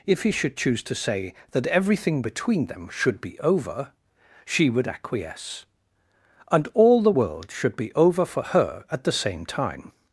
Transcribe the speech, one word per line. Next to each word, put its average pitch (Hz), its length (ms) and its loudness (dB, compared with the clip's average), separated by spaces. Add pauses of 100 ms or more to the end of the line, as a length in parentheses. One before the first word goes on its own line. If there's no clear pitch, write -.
If 190 180 2
he 220 80 2
should - 260 -2
choose 120 260 0
to - 120 -6
say 98 380 -4 (180)
that 127 160 -2
everything 185 540 0
between 139 460 -2
them - 240 -12
should - 300 -2
be - 180 -12
over, 143 520 -2 (540)
she 156 240 2
would 120 180 2
acquiesce, - 800 -8 (840)
and 160 220 2
all 233 280 8
the 214 100 4
world 95 420 0
should - 260 -2
be - 180 -6
over 175 300 4
for - 180 -4
her 98 480 0
at 143 140 -6
the 170 80 0
same 82 320 -4
time. 80 480 -6 (200)